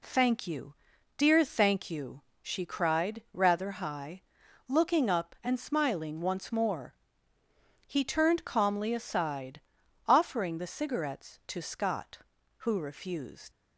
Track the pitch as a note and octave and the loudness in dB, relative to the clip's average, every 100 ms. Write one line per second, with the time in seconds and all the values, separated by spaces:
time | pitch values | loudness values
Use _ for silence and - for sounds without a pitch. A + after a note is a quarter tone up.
0 | - C4 B3 A#3 - D3 C3+ - _ _ | -2 2 2 2 -4 -8 -8 -18 _ _
1 | _ - D4 D#4+ D#4 - G3+ G3 - D#3 | _ 2 4 6 4 4 2 2 -4 -8
2 | C3 C3+ _ _ - - F3 - E3+ D#3+ | -8 -12 _ _ -10 -8 -6 0 2 2
3 | F#3 G#3+ _ F#3 F#3 F3 G3 G3 E3+ D3 | 0 -6 _ 2 4 4 -2 -6 -6 -6
4 | C#3+ F#3 _ _ - - - C#4 E4 E4 | -10 -12 _ _ -20 -20 0 2 4 2
5 | A#3+ E3+ - - A#3+ B3+ - D4+ D4 F3+ | 4 2 -2 -8 -4 -4 -2 0 0 0
6 | D#3 D#3 F3 F#3+ - A3+ A3+ D#3+ B2+ _ | -4 -2 -2 -2 -2 0 0 -2 -8 _
7 | _ _ _ _ _ _ _ _ _ C#4+ | _ _ _ _ _ _ _ _ _ -2
8 | C4+ - D#4+ E4+ - A#3 G3+ G3+ G#3+ A#3 | 0 2 4 4 0 2 2 2 -2 -4
9 | - F#3+ D#3+ C#3 C3 C3+ _ _ _ _ | -2 -2 -2 -4 -8 -12 _ _ _ _
10 | - C4 F4 B3 F3+ E3 F3 - D4 A#3+ | 6 6 6 -2 -2 -4 -6 -6 -4 -2
11 | D3 C3+ - - - F3+ - - G3 C3 | -4 -6 -14 -20 -10 -10 -8 -4 -2 -2
12 | - - - _ _ _ A#3 G3+ D3 - | -6 -20 -20 _ _ _ -2 -2 -4 -8
13 | F#3 E3+ A#2+ - - _ _ | -6 -6 -6 -12 -20 _ _